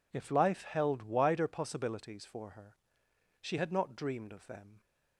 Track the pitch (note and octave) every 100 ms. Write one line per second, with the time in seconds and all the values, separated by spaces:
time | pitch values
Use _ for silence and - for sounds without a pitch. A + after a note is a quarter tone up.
0 | _ C#3 - C#3+ F#3 F#3 - D#3+ D3 C3+
1 | G#2+ A#2 C#3+ E3 D#3 - D3 D#3 A#2 A2+
2 | - G#2 - A#2 G#2+ G#2+ G2+ _ _ _
3 | _ _ _ _ - D#3 E3+ F#3 D#3+ A2+
4 | C#3+ B2 G#2+ G2+ - G2+ G2+ G#2+ _ _
5 | _